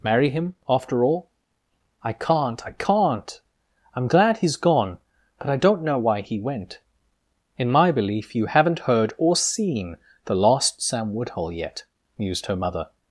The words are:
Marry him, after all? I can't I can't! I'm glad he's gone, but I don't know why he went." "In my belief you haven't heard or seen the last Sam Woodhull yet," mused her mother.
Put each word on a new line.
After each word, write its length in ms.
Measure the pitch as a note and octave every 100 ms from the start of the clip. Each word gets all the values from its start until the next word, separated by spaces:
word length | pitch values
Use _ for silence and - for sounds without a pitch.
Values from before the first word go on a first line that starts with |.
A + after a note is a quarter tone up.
Marry 260 | A2 A2+ C#3+
him, 260 | D3 F3 - -
after 340 | B2+ - B2
all? 260 | B2 E3+ - _ _ _ _ _ _ _
I 100 | A2+
can't 520 | A2 - D#3+ C3 A#2
I 60 | -
can't! 720 | - - G#3 F#3 A2+ - - _ _ _ _ _
I'm 120 | - B2
glad 300 | E3+ A3 A3
he's 180 | E3+
gone, 440 | - F3 D3 G2 F2 _ _ _ _
but 100 | -
I 80 | C#3
don't 240 | F3+ G3+
know 160 | D#3 C3+
why 240 | A2+ G#2
he 180 | G2+ G#2+
went." 400 | A2+ C3+ F2+ - _ _ _ _ _ _ _ -
"In 120 | B2
my 220 | C#3 F3+
belief 440 | C3+ G2+ G#2+ -
you 100 | A#2
haven't 420 | G#2 D3+ D#3 E3 -
heard 260 | A#2 A2 -
or 180 | E3
seen 640 | F3 - - G3+ A#2+ F2+ E2 _ _
the 100 | -
last 460 | F#2+ G#2 C3+ - -
Sam 320 | - A#2+ A2
Woodhull 380 | G#2+ B2 - E2
yet," 320 | E2+ D#2 - - _ _ -
mused 280 | G2 F2+
her 100 | -
mother. 360 | F#2 F#2 E2+ D#2+ _ _